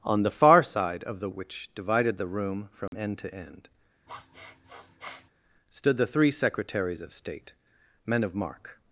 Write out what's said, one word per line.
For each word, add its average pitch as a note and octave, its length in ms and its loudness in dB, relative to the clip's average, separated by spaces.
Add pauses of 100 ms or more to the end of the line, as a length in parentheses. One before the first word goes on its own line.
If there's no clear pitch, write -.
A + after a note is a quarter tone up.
On G#2+ 200 2
the G2+ 80 0
far D#3 320 8
side F2+ 400 -4
of G#2+ 160 -8
the G2 100 -6
which - 440 -12
divided G#2+ 440 0
the G2 80 -4
room G2 460 -4
from G2 240 -10
end G#2 240 -4
to F#2+ 160 -10
end, D#2 340 -14 (2000)
stood - 280 0
the A#2 100 4
three D3+ 240 4
Secretaries G2+ 720 -2
of D#2+ 120 -14
State, - 400 -10 (520)
men A#2 180 2
of F#2 100 -4
mark. F2+ 460 -8 (120)